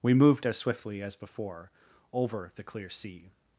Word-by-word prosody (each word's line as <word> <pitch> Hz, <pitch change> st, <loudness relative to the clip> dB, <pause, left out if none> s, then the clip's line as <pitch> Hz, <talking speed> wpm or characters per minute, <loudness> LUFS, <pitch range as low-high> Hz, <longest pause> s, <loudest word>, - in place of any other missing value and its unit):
We 120 Hz, +1 st, +6 dB
moved 140 Hz, 0 st, +8 dB
as 115 Hz, -3 st, +1 dB
swiftly 110 Hz, -5 st, -3 dB
as 100 Hz, 0 st, -7 dB
before 100 Hz, -4 st, -10 dB, 0.4 s
over 115 Hz, -8 st, -2 dB
the -, -, -12 dB
clear 100 Hz, -5 st, -10 dB
sea. 90 Hz, -1 st, -10 dB
105 Hz, 170 wpm, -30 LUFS, 95-125 Hz, 0.4 s, moved